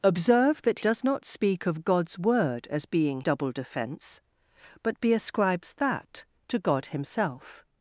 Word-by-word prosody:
Observe 240 - +5
that 230 -3 +2
does 225 +4 +1
not 275 +1 +1
speak 195 -4 0
of 160 -3 -2
God's 175 -3 +1
word 175 - +1
as 150 +1 -2
being 150 -6 0
double 140 -2 0
defence, 125 -2 -7 0.6
but 225 -1 -2
be 230 -1 +4
ascribes 195 -5 0
that 280 -1 -2 0.2
to 240 - +1
God 145 - 0
himself. 150 - -4
180 Hz, 145 wpm, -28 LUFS, 145-225 Hz, 0.6 s, Observe